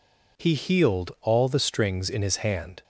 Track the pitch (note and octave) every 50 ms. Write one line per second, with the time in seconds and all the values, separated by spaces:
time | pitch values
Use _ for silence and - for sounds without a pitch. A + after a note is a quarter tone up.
0 | _ _ _ _ _ _ _ _ - E3+ D#3+ B2+ - - F#3 F#3 E3 A#2+ F#2+ F#2
1 | F2+ - - _ - A2 A2+ A#2 B2+ B2+ C3+ C#3 - - - - A2 G2 F#2+ F#2
2 | F#2 F#2 F2+ A2 G2+ G2 - - - G#2+ G2+ E2+ D2+ F2 F#2 - _